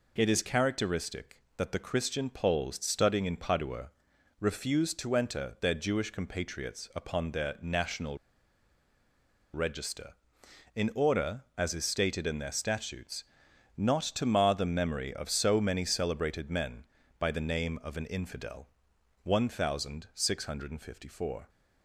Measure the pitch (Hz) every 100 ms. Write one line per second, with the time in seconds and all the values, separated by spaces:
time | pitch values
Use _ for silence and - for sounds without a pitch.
0 | _ - 110 107 - 127 135 135 98 85
1 | - - - - _ - 92 95 - 127
2 | - 143 135 - 101 80 65 - - -
3 | 104 101 92 85 - 85 71 60 65 _
4 | _ _ _ _ 104 - 127 147 165 -
5 | 120 123 123 - 65 57 90 80 98 104
6 | 107 - 87 92 87 - 64 - - -
7 | - 90 82 76 73 - 85 87 85 -
8 | 78 71 _ _ _ _ _ _ _ _
9 | _ _ _ _ _ 76 82 76 - -
10 | - - _ _ - - - - 107 110
11 | 147 117 76 117 - - 87 82 - -
12 | 95 90 82 76 69 - - 107 - 64
13 | - - - _ - _ _ - 104 151
14 | - - 127 104 98 98 90 87 87 73
15 | 65 - - - 104 107 101 92 90 -
16 | 87 78 80 82 73 87 69 60 - _
17 | _ _ 82 80 78 82 82 82 78 78
18 | 80 92 87 69 60 67 - _ _ _
19 | _ _ 85 104 117 - 80 71 69 73
20 | - - - 98 - 71 69 76 - -
21 | 71 - 85 57 - _ _ _